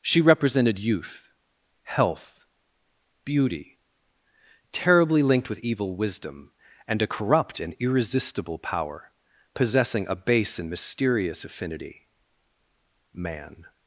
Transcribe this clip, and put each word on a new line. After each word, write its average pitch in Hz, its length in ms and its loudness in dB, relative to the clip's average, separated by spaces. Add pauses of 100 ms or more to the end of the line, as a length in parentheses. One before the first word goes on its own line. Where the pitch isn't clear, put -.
She - 200 4
represented 131 580 4
youth, 101 520 -4 (520)
health, - 640 -2 (800)
beauty, 131 540 -2 (920)
terribly 165 520 4
linked 131 260 4
with 107 100 -6
evil 101 380 -4
wisdom, 80 560 -6 (360)
and 110 140 -2
a 107 60 2
corrupt 127 540 0
and 82 200 -6
irresistible 120 760 -2
power, 78 540 -6 (420)
possessing 120 540 0
a 92 80 -4
base 113 420 0
and 82 120 -8
mysterious 98 760 -2
affinity 78 640 -10 (1120)
man. 80 460 -10 (240)